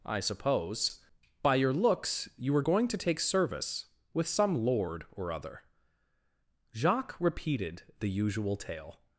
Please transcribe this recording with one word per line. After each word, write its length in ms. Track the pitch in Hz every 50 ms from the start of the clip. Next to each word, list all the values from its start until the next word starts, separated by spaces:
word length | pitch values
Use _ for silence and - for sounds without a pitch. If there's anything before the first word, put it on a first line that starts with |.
| -
I 140 | - 107 101
suppose, 840 | 95 - 104 - - 139 139 104 85 87 107 - - - - - - _ _ _ _ _ _ _
by 140 | - 147 131
your 180 | 135 135 131 131
looks, 560 | 160 220 240 180 - - - - - - - _
you 160 | - 123 131 143
were 80 | 147
going 280 | 135 156 175 208 247 240
to 80 | -
take 220 | 185 - 180 160 -
service 680 | - - - 190 180 123 - 71 - - - - - _ _ _ _ _ _
with 140 | 160 165
some 360 | - - - 208 202 175 - 110
lord 420 | 120 127 113 92 80 82 82 - -
or 200 | - - 92 85
other?" 300 | 80 78 - - - - _ _ _ _ _ _ _ _ _ _ _ _ _ _ _ _ _ _ _ _ _ _ -
Jacques 460 | 110 127 175 214 254 254 - - -
repeated 760 | 170 170 170 - - 156 147 110 95 82 82 87 - - _ _
the 100 | 110 101
usual 460 | 92 98 107 104 98 110 104 101 101
tale. 460 | - - - 85 78 73 - - _ _ _ _